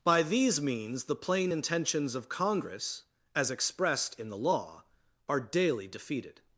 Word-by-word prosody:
By 170 -1 +7
these 230 - +4
means 125 -3 -3
the 145 +3 -2
plain 185 -1 +1
intentions 155 -4 0
of 130 -3 -7
Congress, 185 -2 -2 0.3
as - - +3
expressed - - +1
in 110 - -9
the 100 - -9
law, - - -1 0.4
are 140 0 +1
daily 160 - +1
defeated. - - -7
155 Hz, 145 wpm, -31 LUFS, 130-180 Hz, 0.4 s, By